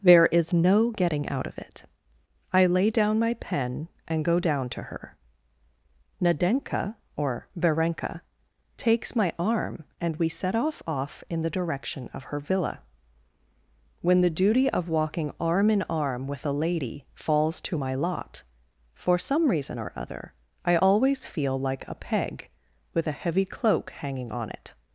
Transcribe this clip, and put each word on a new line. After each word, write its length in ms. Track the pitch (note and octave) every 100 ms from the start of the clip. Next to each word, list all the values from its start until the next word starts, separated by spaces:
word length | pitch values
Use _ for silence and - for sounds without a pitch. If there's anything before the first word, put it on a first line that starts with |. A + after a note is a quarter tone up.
There 280 | F#3 F3 E3
is 220 | E3+ D#3+
no 380 | E3+ F3 G3+ A#3
getting 380 | G#3+ F3 D3 -
out 200 | C3+ -
of 100 | -
it. 260 | - - - _ _ _ _ _ _
I 140 | F#3 F#3
lay 220 | F3+ G#3
down 300 | A3 G#3+ A3
my 160 | A3+
pen 540 | A#3 - D#3+ B2+ B2+ E3 _ -
and 180 | D#3+
go 140 | D#3 F3
down 300 | E3 C#3+ B2
to 120 | -
her. 340 | - - - _ _ _ _ _ _ _ _ _ _ _
Nadenka 720 | F3 D#3+ F3+ C4 - A2+ D3+ - _ -
(or 320 | C#3+ A#2+ - F3
Varenka) 640 | E3 D#3 E3 D#3+ - E3 _ _ _ _ _ -
takes 400 | A#3 A#3 - A#3
my 160 | F#3 -
arm 420 | F#3 G3+ G2 A#2 - _
and 140 | E3+
we 140 | D#3 E3
set 260 | - F#3
off 280 | A3 D4+ - -
off 380 | C#3+ C#3+ - -
in 140 | E3
the 80 | D#3+
direction 600 | F3+ F3 C#3 - - B2+
of 120 | -
her 140 | - D3
villa. 400 | D3 F#3+ C3 - - _ _ _ _ _ _ _ _ _ _ _
When 200 | E3+ F3+
the 100 | F3+
duty 400 | E3 G3 A#3+ C4+
of 180 | - E3+
walking 440 | D#3+ D#3 - D3+ -
arm 280 | E3 F3+ G#3
in 140 | G#3 -
arm 380 | D#3+ C#3+ B2 C3+
with 180 | C#3+ D3
a 60 |
lady 520 | C#3+ D#3+ F3 C3 C3+ _
falls 480 | - - D3+ D#3 -
to 140 | -
my 200 | D#3 C3
lot, 500 | C3 E3+ F3 - - - _ _ _ _
for 260 | _ - F3+
some 320 | - C#4+ D#4+
reason 280 | E3 - A#2+
or 160 | A2 -
other 380 | - - - _ _ _ -
I 100 | F3
always 480 | F#3+ G#3 C4 C4+
feel 340 | - - C#3 C3
like 280 | C3+ C3+ -
a 60 |
peg 560 | - - G#3 - B2+ - _ _ _ _
with 140 | E3+ D#3
a 140 | -
heavy 240 | F3+ E3 F#3+
cloak 460 | - A3+ F3+ -
hanging 380 | - C#3+ C3+ A#2+
on 200 | A#2+ A2+
it. 240 | - - - _